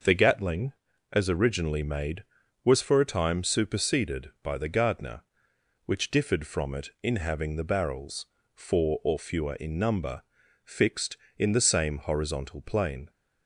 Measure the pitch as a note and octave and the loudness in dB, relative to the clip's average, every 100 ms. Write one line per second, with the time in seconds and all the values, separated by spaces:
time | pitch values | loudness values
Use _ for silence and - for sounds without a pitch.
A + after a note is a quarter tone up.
0 | - F#2 G#2+ - F#2+ E2 C3+ _ _ _ | 4 6 6 4 -2 -2 -6 _ _ _
1 | _ G#2 F#2+ F2 A#2 F#2+ D#2+ D2+ D2 D2 | _ 0 2 2 2 2 -2 -2 -2 -4
2 | D2 E2 - _ _ _ A#2 B2 - C#3 | -4 -6 -12 _ _ _ 4 4 6 2
3 | C#3 F#2+ E2 F2 F2+ - G#2+ G#2 - D3 | 4 0 0 0 0 0 0 -2 0 0
4 | D2+ C2+ - _ D2 C#2 D#2 G#2 A#2 G2 | 0 -4 -8 _ -6 -4 -2 2 2 0
5 | C2 A1+ _ _ _ _ _ _ - G2 | -8 -12 _ _ _ _ _ _ -4 -4
6 | - D3 D3 E2+ D2 - C#2 C#2 - _ | 2 0 2 -2 -2 -4 -4 -6 -10 _
7 | A2 A#2+ D#2+ D2+ D#2 D#2 E2 G2 D#2+ C2 | -2 -2 -2 -2 -2 -4 -2 0 0 -4
8 | C#2+ - - _ _ _ - F#2 D#2 D2+ | -10 -12 -14 _ _ _ 0 2 2 2
9 | - D#2 - E2+ D2 C#2+ D#2 D#2+ A2+ G#2 | 0 -2 -2 -4 -4 -6 -6 -2 0 0
10 | C#2 B1+ _ _ _ _ - - A2 - | -2 -8 _ _ _ _ -20 0 2 2
11 | - - _ - G#2 A2+ - F#2 D2+ D2 | -10 -10 _ -2 0 2 2 2 0 -2
12 | - D2+ D#2 D2 C2+ D2+ - G#2+ F2+ C2 | -2 -2 0 -4 -6 -12 -4 -2 -2 -4
13 | D2 _ _ _ | -14 _ _ _